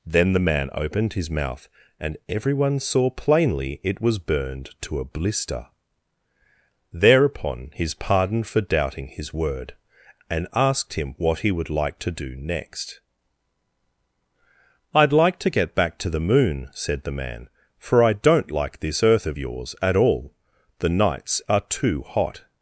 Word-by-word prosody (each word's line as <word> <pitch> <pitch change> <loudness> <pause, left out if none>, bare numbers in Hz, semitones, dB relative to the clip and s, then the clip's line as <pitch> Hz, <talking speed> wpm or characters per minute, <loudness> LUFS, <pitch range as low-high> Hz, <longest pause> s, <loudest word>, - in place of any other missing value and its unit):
Then 85 +3 +4
the 95 - +3
Man 75 -6 +1
opened 100 +8 -2
his 85 -4 -4
mouth, 70 -6 -5 0.3
and 75 -1 -6
everyone 140 +5 0
saw 130 -1 +2
plainly 130 - +1
it 95 +2 -3
was 115 -2 +1
burned 65 -5 -4
to - - -5
a 65 - -5
blister! 85 +10 -4 1.2
Thereupon 85 - +4
his 80 0 -3
pardon 100 +3 0
for 110 +1 0
doubting 70 -8 -2
his 75 0 -11
word, 75 -5 -5 0.5
and 85 +2 -3
asked 135 +3 +1
him 70 -4 -5
what 80 -1 0
he 105 - +1
would 85 -3 -4
like 75 -2 -2
to - - -4
do 70 -6 -9
next. 75 +4 -7 1.9
"I'd 150 -1 +6
like 170 +4 +5
to 190 - +1
get - - 0
back 85 -4 +1
to 95 - -3
the 80 -1 -3
Moon," 85 - +2
said 75 -1 -4
the - - -6
Man, 65 -2 -8 0.3
"for 120 -1 +4
I 115 -2 +5
don't 150 +10 +4
like 75 -2 -4
this 80 +5 -2
earth 110 -3 +5
of 75 -2 -5
yours 60 -3 -8
at - - +2
all. - - +3 0.5
The - - 0
nights 90 -5 +1
are - - +3
too - - -1
hot." - - -3
85 Hz, 155 wpm, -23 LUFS, 75-115 Hz, 1.9 s, I'd